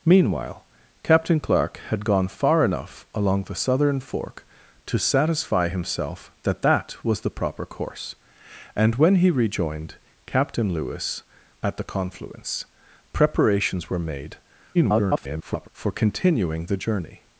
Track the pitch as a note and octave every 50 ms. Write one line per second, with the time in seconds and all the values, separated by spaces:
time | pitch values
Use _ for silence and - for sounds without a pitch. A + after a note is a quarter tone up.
0 | _ D#3+ F3+ F#3+ E3 A2 F2 C2+ A#1 B1+ - - _ _ _ _ _ _ _ _
1 | - - D#3+ D#3+ - - E3 D3+ - - G2 D#2+ C#2+ E2+ - - - - A2+ G2+
2 | G#2 G#2 G2+ F#2+ F#2 F#2 - - - C#3 D#3+ E3 C3+ G2+ F2 B1+ D2+ - - -
3 | - _ - G#2+ G2+ G2 F#2+ G2 F#2+ - - - - - B2+ C3 D3 C#3+ C#3 C3+
4 | B2+ - - - - - - - _ _ - - - _ _ _ _ - - G#2+
5 | - - - C3 D3+ D#3+ E3 D3+ - - G#2+ F#2 F2 E2+ E2 F#2 E2+ - - -
6 | D#2 C#2+ F2+ - - - _ _ _ G#2 F#2 - - C#3+ D#3 G#2+ - - - -
7 | - A#2 A2 - - G2+ _ - F#2 D2+ - - F2 - - - E2 - - -
8 | - - - _ _ _ _ _ - - - - - - - - G#2+ A2+ A2+ B2
9 | D3+ F3+ G3+ F3+ F3+ F#3 D3+ C3 A#2 G#2+ - - F2 D#2 D#2 D2+ D#2+ E2 - -
10 | _ _ _ _ _ - - B2+ C#3 - - - A2+ G2 F2 D#2+ C#2+ B1+ C#2+ D2+
11 | - - - - _ _ _ _ _ _ _ _ - G2+ - - - - - G2
12 | F#2 F#2 - - - - - - - - - - - _ _ _ _ _ - _
13 | _ _ - - D3+ - - - C#3+ A2 G2+ G2+ - - - F2+ - - - F2
14 | E2+ D#2+ D2 C#2 C#2 - - - _ _ _ _ _ _ _ F3 D3+ G#2 F#2+ A2
15 | G#2 F#2+ F#2 - - C#2 D2 D#2+ - - - D#2+ - - _ - - G#2 - -
16 | A2+ G#2 - - - F3+ E3 B2 F#2 D#2+ D#2+ E2 E2 F2+ G2+ F#2+ - A2+ G#2+ G2
17 | E2+ - - - _ _ _